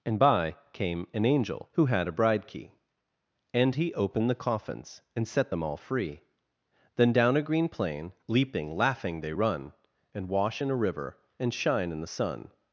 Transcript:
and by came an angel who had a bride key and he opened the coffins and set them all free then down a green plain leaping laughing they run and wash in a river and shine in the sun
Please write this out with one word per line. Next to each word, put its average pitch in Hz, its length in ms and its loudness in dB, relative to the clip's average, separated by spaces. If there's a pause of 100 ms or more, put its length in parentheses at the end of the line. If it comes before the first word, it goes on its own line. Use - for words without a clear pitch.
and 110 120 0
by 98 380 4 (180)
came 87 400 -4
an 107 120 0
angel 123 480 0
who 160 120 4
had 101 220 0
a 87 40 -4
bride 110 360 2
key - 260 -14 (800)
and 127 220 2
he 160 180 -2
opened 110 360 0
the 123 60 2
coffins - 680 -6 (140)
and 113 120 -2
set - 240 0
them 85 140 -2
all 73 140 -4
free 92 440 -6 (760)
then 120 180 6
down 123 240 6
a 151 60 2
green 160 260 0
plain 85 440 -4 (140)
leaping 104 480 0
laughing 98 460 -2
they 78 120 -4
run 78 420 -2 (400)
and 95 160 -8
wash 98 340 -2
in 139 100 -2
a 135 60 0
river 82 420 -2 (200)
and 120 140 -2
shine 101 400 0
in 78 80 -6
the 82 60 -6
sun 71 440 -6 (220)